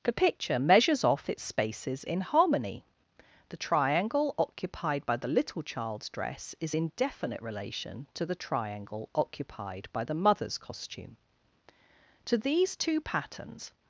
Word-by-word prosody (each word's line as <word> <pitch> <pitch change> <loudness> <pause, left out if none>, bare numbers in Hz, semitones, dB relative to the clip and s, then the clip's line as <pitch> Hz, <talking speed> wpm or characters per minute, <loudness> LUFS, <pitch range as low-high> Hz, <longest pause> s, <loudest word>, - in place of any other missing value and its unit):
The 240 - +2
picture 360 - +2
measures 220 - +7
off 140 - +3
its - - -3
spaces 110 +7 -3
in 175 +3 -2
harmony. 300 - +3 0.7
The - - -11
triangle 285 +6 +2
occupied 150 -6 -2
by 120 - +1
the - - -6
little 250 - +1
child's 115 -7 -6
dress - - -7
is 160 -1 -3
in 160 0 0
definite 255 - -3
relation 115 +4 -7
to 170 - -3
the 180 - -2
triangle 105 - -5
occupied 100 +1 -4
by 115 - -2
the 155 - -3
mother's 205 +5 +3
costume. - - -11 1.1
To 240 - +3
these 320 - +2
two 315 -1 +1
patterns - - -6
160 Hz, 140 wpm, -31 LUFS, -, 1.1 s, measures